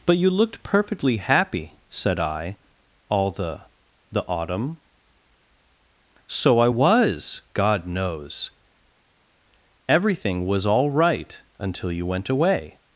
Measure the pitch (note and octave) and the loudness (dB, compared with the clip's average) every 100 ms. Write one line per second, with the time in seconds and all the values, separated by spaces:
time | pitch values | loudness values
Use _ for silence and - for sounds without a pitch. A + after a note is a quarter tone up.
0 | - F3 F#3 F#3 A3 - - G3+ G3+ F3+ | 2 2 2 2 0 -2 -2 -2 0 -2
1 | C3+ A2+ - D3 F#3+ F2+ D#2 _ _ - | 0 0 2 2 2 -6 -8 _ _ -4
2 | G#2 F2 D#2 D#2 E2+ G2+ _ _ _ _ | -2 0 -2 -4 -8 -10 _ _ _ _
3 | _ G#2 G2 F#2+ E2+ D2+ - _ _ _ | _ 0 0 -2 -6 -8 -14 _ _ _
4 | _ G#2 - F2 E2 F#2+ C3+ E3 _ _ | _ -6 -4 -4 -2 -4 -6 -10 _ _
5 | _ _ _ _ _ _ _ _ _ _ | _ _ _ _ _ _ _ _ _ _
6 | _ _ - - C#3+ A#2 A#2+ A#2+ D3 A#3 | _ _ -10 0 4 6 4 4 4 4
7 | F#3+ D2+ - - _ - G2+ G#2 F2 F2+ | 2 0 -6 -10 _ 0 0 0 -2 -4
8 | F#2+ D#2+ D2 - - _ _ _ _ _ | -2 -4 -8 -10 -10 _ _ _ _ _
9 | _ _ _ _ _ _ _ _ - D#3+ | _ _ _ _ _ _ _ _ 0 2
10 | G#3 F3 G#3 F2+ F2+ G2 G2+ A2 D3 C#3+ | 2 0 -2 -2 0 0 2 2 2 2
11 | E3+ G#2+ D2+ - _ - F#2+ F2+ F2+ E2+ | 2 0 -6 -16 _ -8 -6 -4 -4 -2
12 | F2 F#2 G2+ C3 F3 D#3+ D#2 _ _ | -2 -4 -2 0 0 0 -6 _ _